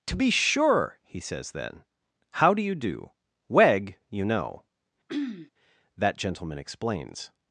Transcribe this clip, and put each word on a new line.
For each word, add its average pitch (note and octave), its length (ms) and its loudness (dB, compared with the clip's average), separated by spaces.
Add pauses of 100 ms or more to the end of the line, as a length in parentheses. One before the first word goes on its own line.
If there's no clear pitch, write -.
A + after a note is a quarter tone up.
'To - 100 -6
be B3+ 160 2
SURE!' B3+ 720 2
he - 160 -12
says, C#2+ 320 -8
then. A1+ 320 -10 (480)
'How E3+ 220 6
do G#3+ 80 -2
you G3+ 120 -2
do?' G2+ 380 -6 (380)
'Wegg, G#2+ 480 4 (120)
you G2 160 -2
know,' G#2 380 -2 (1300)
that G2+ 220 0
gentleman E2 400 -6
explains. C#2+ 760 -8 (180)